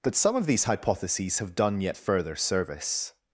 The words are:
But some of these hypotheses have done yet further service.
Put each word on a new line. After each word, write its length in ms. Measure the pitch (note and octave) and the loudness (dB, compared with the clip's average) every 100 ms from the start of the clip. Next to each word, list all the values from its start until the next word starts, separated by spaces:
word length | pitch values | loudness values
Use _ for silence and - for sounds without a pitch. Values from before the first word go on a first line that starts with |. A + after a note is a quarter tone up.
But 120 | C3 | 0
some 200 | - G3+ | 2 2
of 120 | B3+ D#3+ | 2 2
these 160 | A2+ | 2
hypotheses 720 | - G#2 - - F2+ - F#2+ - | 2 0 0 0 -2 -2 -2 -2
have 140 | G2 | -4
done 260 | F2 G#2 G2+ | 2 2 2
yet 200 | F#2+ | -2
further 420 | - - G2 D#2+ | -2 0 2 0
service. 800 | D#2+ - F#2+ E2 D2 - - - _ _ | -4 0 0 -2 -6 -6 -6 -8 _ _